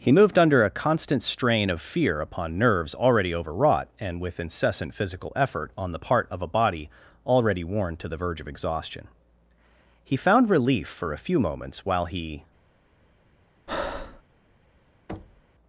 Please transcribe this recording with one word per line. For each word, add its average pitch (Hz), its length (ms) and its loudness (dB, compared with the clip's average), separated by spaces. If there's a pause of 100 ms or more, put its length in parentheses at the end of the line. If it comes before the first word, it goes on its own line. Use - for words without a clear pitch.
He 123 100 4
moved 185 280 8
under 143 260 6
a 95 60 0
constant 151 500 -2
strain 110 480 2
of 82 100 -2
fear 92 420 0
upon 82 360 -6
nerves 95 380 2
already 101 400 2
overwrought, 85 520 0 (120)
and 87 200 -6
with 87 200 -6
incessant 87 560 -2
physical 92 400 -6
effort 104 420 -2
on 95 140 -6
the 80 80 -8
part - 320 0
of 90 100 -8
a 87 60 -6
body 90 420 -2 (340)
already 110 400 2
worn 87 340 -4
to 87 100 -12
the 80 100 -8
verge 85 240 -6
of 71 60 -12
exhaustion. 78 600 -8 (920)
He - 120 -2
found 214 340 4
relief 127 380 2
for 80 260 -6
a 73 60 -8
few 180 200 -2
moments 69 460 -6
while 90 200 0
he 82 400 -10 (3250)